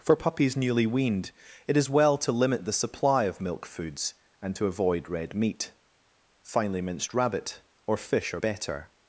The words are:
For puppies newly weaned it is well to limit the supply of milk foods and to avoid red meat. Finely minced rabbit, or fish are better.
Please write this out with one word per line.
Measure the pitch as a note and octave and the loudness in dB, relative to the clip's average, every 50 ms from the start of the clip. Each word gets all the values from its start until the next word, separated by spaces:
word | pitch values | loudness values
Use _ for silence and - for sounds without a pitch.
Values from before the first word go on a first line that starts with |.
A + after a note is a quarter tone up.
For | _ - D#3+ | _ 4 4
puppies | - - E3 E3 - D3 C3 - | 4 4 -2 2 2 2 2 2
newly | C3+ C3 B2 A#2+ A#2+ A2+ | 0 0 2 2 2 2
weaned | A2 A#2 C3 C3+ B2 G#2 F#2+ F2 - _ - - - - - _ | 2 2 2 2 2 0 0 -2 -6 _ -18 -20 -20 -20 -12 _
it | - C#3+ | 2 2
is | D3 C3+ C3+ | 2 2 4
well | C#3 D3 D3+ D3+ C#3+ | 4 4 6 6 4
to | C#3+ - - | 2 0 0
limit | A#2+ A#2 B2+ C3 C3 G2+ F2+ | 2 2 4 2 2 0 -2
the | G#2+ G2+ | -4 -2
supply | - - A2+ - - - C#3 C#3 C3 A2 | -2 -4 -4 -4 0 2 4 4 4 2
of | F#2+ F2 - | 0 -2 -4
milk | F#2+ F2+ E2 - - | -4 -4 -4 -6 -10
foods | - - - E2+ D#2+ D2 - - - - _ _ _ _ _ | -14 -10 -8 -8 -8 -6 -6 -8 -8 -8 _ _ _ _ _
and | - F#2+ F#2+ | -6 -6 -4
to | - G#2+ | -2 -2
avoid | G2 F2 G2 G2 F2+ F2 F2 D2 D#2+ | -2 0 0 0 2 2 0 -2 -4
red | E2+ E2 E2 D#2+ - | -6 -6 -6 -4 -2
meat. | G2+ A2 A2 - - - - - _ _ _ _ _ _ _ _ _ _ _ _ _ | 0 0 0 -2 -4 -10 -12 -12 _ _ _ _ _ _ _ _ _ _ _ _ _
Finely | _ - - A#2+ G#2+ G2+ F#2+ F#2 | _ -2 0 0 0 0 -2 -2
minced | F2+ F#2 F2+ F#2 - - - | -4 -4 -4 -6 -6 -4 -2
rabbit, | B2 B2 B2 G#2 F2+ - - - - _ _ _ _ _ | 0 0 0 -2 -4 -6 -8 -14 -14 _ _ _ _ _
or | - G#2+ | -2 -2
fish | G#2 - - - A#2 - - - | -2 0 0 0 0 0 -2 -6
are | |
better. | E2+ - A2 G#2 F#2+ - - D2+ C#2+ - - _ _ _ | -2 -2 -2 -2 -4 -6 -6 -6 -8 -10 -16 _ _ _